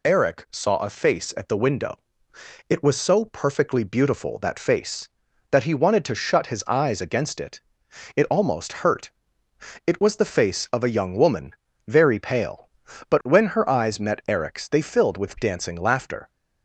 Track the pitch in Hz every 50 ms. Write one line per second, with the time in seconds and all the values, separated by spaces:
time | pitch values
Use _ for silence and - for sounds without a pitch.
0 | _ 151 185 185 117 85 82 - - _ - - - 104 98 - - 101 - -
1 | - 160 113 82 - - - - 104 - 113 101 110 139 147 110 110 - - _
2 | _ _ _ _ _ _ _ - - - - - _ _ - - - 143 135 -
3 | - - 180 214 226 - - - - 143 - - 143 - - 123 110 90 - 120
4 | 139 139 120 - - - - 110 - 90 - - - - 123 78 - - - -
5 | - - _ _ _ _ _ _ _ _ - 139 117 156 160 127 147 185 226 202
6 | 147 - 120 - - - - 165 165 - 127 101 - - 113 131 151 139 107 -
7 | 92 78 - 117 151 - - - 73 - - - _ _ _ _ _ _ - -
8 | - - - - 143 - 143 185 208 127 80 82 - - - - - 175 120 -
9 | - - _ _ _ _ _ _ _ _ _ _ - - - - _ - 170 -
10 | 202 214 208 - 208 - - 160 117 98 90 - - - - 120 117 123 113 107
11 | 95 92 90 104 151 175 113 80 67 69 - _ _ _ _ _ _ - 113 156
12 | 165 143 110 101 - - 131 120 104 57 50 - - _ _ _ _ - - -
13 | - _ 160 147 - 123 151 202 226 190 - 226 - - 131 123 113 110 104 -
14 | 104 104 104 - _ - 107 90 78 71 _ - - - - 147 - - - 240
15 | 202 113 90 95 101 - - - 123 107 92 85 - 92 87 85 87 110 127 131
16 | - _ - - - _ _ _ _ _ _ _